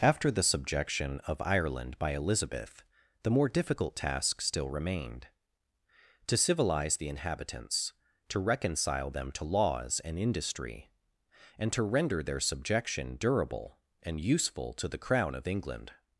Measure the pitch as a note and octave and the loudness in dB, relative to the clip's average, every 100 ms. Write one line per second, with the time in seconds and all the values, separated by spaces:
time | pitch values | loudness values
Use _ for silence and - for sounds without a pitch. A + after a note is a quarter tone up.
0 | C3+ D#3 D3 G#2 D#2+ D2 C2+ D2 C#2+ - | 6 6 2 4 4 2 0 -2 0 -2
1 | C#2+ C#2 - D2+ - F#2+ D#2+ B1+ B1 B1+ | -2 -4 -4 -2 2 2 2 -2 -6 -4
2 | D2+ C#2+ D#2 G#2+ C2+ B1 A1 - _ _ | -2 0 2 2 0 -6 -8 -16 _ _
3 | _ _ A2 B2 C#3+ E3+ E3+ - E2 - | _ _ 2 4 4 2 0 0 -2 -2
4 | D2 C2+ - - - - C2+ C#2+ E2 F#2 | -2 0 -2 -2 -2 -2 -2 -2 -2 -4
5 | B1 A#1 - _ _ _ _ _ _ _ | -6 -12 -16 _ _ _ _ _ _ _
6 | - _ - A2+ - E3+ G#2+ D2+ D2+ - | -20 _ 0 2 4 4 4 4 2 -2
7 | D2 C#2+ F2 D2+ - A#1+ A1 - - _ | -2 -4 -4 -6 -6 -10 -4 -4 -4 _
8 | _ _ _ G2+ F#2+ B2 G2 D2+ - C#2 | _ _ _ 0 2 2 0 0 0 0
9 | C2+ C#2 C2+ - D#2 G2 G2 B1+ B1 - | -2 -4 -6 -6 0 4 4 2 -2 -4
10 | E2 E2 A2+ A2+ - - A#1+ G#1+ - _ | -4 -2 0 0 -2 -6 -8 -10 -18 _
11 | _ _ _ - - - A2 A#2+ G#2 B2+ | _ _ _ -20 -20 -4 -2 0 2 2
12 | E3 E2+ C#2+ C#2 - C#2 C#2 A2 - - | 2 0 0 -2 -2 -2 0 0 0 -6
13 | B1+ B1+ A2+ C3 C#2+ A1+ G#1 _ _ _ | -6 0 2 2 0 -4 -8 _ _ _
14 | F2 D#2+ F2+ D#3+ - - A#1+ - E2 C#2+ | -6 -4 0 2 0 -4 -8 -6 -6 -6
15 | - B2+ E2+ C2 E2 G2 C#2+ A#1 A1 - | 0 0 2 -2 -4 -4 -4 -8 -12 -20
16 | _ | _